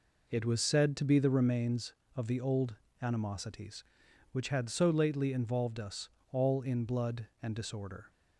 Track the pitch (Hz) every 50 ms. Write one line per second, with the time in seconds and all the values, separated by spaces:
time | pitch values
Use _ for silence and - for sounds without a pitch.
0 | _ _ _ _ _ _ - 117 110 117 117 113 - - - 147 147 147 139 -
1 | 147 135 143 143 135 135 131 131 127 123 123 120 117 120 120 120 - - _ _
2 | _ _ _ 131 117 110 123 127 123 135 131 131 131 123 107 _ _ _ _ _
3 | 131 120 117 113 107 104 101 92 - 113 - - 101 101 - - - _ _ _
4 | _ _ _ _ _ _ - 131 123 - 147 131 120 113 - - 175 175 160 156
5 | 156 151 147 143 139 135 131 127 123 110 123 123 120 120 113 117 107 98 - -
6 | - - _ _ _ _ - 131 131 135 135 135 127 139 123 120 117 110 123 123
7 | 120 117 117 117 107 - _ _ - 113 107 113 104 - - 104 101 95 95 92
8 | - - _ _ _ _ _